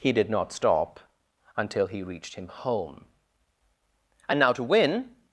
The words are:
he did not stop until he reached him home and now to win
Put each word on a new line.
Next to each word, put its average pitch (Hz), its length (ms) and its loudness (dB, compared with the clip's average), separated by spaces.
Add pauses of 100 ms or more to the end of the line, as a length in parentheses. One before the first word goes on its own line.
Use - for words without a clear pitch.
he 131 120 2
did 107 180 2
not 101 200 -2
stop 85 480 0 (580)
until 101 300 -2
he 95 160 -8
reached 90 320 -12
him 95 120 -12
home 95 600 -6 (1200)
and 143 100 2
now 127 140 6
to 131 100 -2
win 190 500 2 (200)